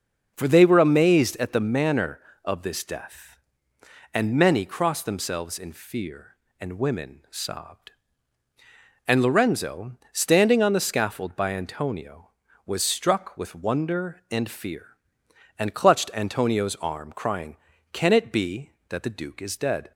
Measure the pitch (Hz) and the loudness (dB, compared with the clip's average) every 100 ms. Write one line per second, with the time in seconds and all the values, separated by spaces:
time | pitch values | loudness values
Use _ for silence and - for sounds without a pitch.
0 | _ _ _ - 139 165 175 175 156 151 | _ _ _ -6 4 8 8 8 6 6
1 | 170 175 123 - 123 117 107 127 156 139 | 6 4 2 -2 -2 -2 0 0 0 0
2 | 82 71 _ _ - 95 90 80 - 73 | -2 -8 _ _ -6 -4 -6 -8 -10 -12
3 | - - - _ _ _ _ _ - - | -12 -20 -20 _ _ _ _ _ -20 -20
4 | - 113 107 127 180 131 92 - 170 151 | -6 -2 0 4 4 4 0 -2 -2 -2
5 | - 98 - 87 85 - 87 78 - 123 | -6 -6 -4 -6 -6 -10 -12 -14 -10 -8
6 | 90 71 - _ _ _ 90 92 139 101 | -8 -12 -20 _ _ _ -12 -4 -4 -4
7 | 67 73 _ - - - - 85 - _ | -8 -18 _ -10 -10 -10 -14 -20 -20 _
8 | _ _ _ _ _ _ _ _ _ _ | _ _ _ _ _ _ _ _ _ _
9 | - 127 123 165 247 131 80 73 117 123 | 0 2 4 4 2 0 -4 -10 -14 -16
10 | _ - - 165 214 240 208 196 - 127 | _ -8 4 4 6 4 4 0 0 0
11 | 107 - 92 - 95 95 90 - 143 95 | -2 -4 -10 -4 -4 -2 -8 -6 -4 -4
12 | 71 73 _ _ _ _ - 95 - - | -10 -20 _ _ _ _ -8 -4 -2 0
13 | 175 190 - - 87 85 98 135 160 175 | 0 0 -4 -10 -10 -6 -2 -2 -2 -4
14 | 180 156 _ 113 113 - 101 76 - _ | -6 -14 _ -4 -4 -8 -10 -10 -14 _
15 | _ _ _ _ _ - 107 - 196 170 | _ _ _ _ _ -6 -6 2 4 4
16 | - 113 104 - 120 110 101 - 82 78 | -2 -6 -4 0 0 0 -2 -4 -8 -8
17 | 76 - 117 98 78 73 _ _ _ - | -12 -6 -4 -4 -6 -14 _ _ _ -2
18 | 170 226 220 113 90 104 143 _ _ 90 | 2 2 2 -2 -2 -6 -12 _ _ -8
19 | 120 104 73 - 98 - 139 87 73 | -8 -8 -12 -10 -12 -6 -4 -4 -6